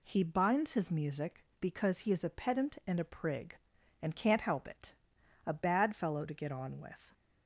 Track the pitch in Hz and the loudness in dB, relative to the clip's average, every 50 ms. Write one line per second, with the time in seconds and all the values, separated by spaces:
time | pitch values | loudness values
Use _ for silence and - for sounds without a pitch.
0 | _ - - 202 185 165 - 190 185 208 247 285 311 - - 226 180 - 170 156 | _ 2 2 2 2 4 4 4 4 4 4 2 2 0 0 -2 0 2 0 0
1 | 147 143 139 143 147 175 _ - _ _ _ _ - 185 - - - 190 180 - | 0 -2 -2 -4 -4 -6 _ -12 _ _ _ _ -4 -4 -2 2 2 2 2 0
2 | - 214 190 170 - 160 - - - 254 254 262 269 294 - - _ - 180 175 | 0 0 0 2 0 -4 -4 -2 -2 0 2 2 0 0 -4 -8 _ -2 0 0
3 | 165 - - - - 160 139 120 - 170 - - _ _ _ _ _ _ _ _ | 0 -4 -6 -4 -2 -2 -2 -2 -6 -10 -16 -20 _ _ _ _ _ _ _ _
4 | - 160 160 - - 214 208 - - 220 160 131 - - - _ - - - _ | -6 -6 -6 0 4 4 4 4 2 -2 -2 -2 -4 -10 -14 _ -16 -20 -20 _
5 | _ _ _ _ _ _ _ _ - - 151 156 - 175 175 185 208 220 214 - | _ _ _ _ _ _ _ _ -6 -6 -4 0 2 2 4 4 4 2 2 -2
6 | 180 160 151 147 156 156 151 - 151 143 139 131 131 135 135 143 156 - - - | -2 -2 0 -2 -4 -6 -6 -6 -6 -6 -4 -6 -6 -8 -8 -10 -10 -12 -14 -16
7 | - - - _ _ _ _ _ _ | -18 -20 -20 _ _ _ _ _ _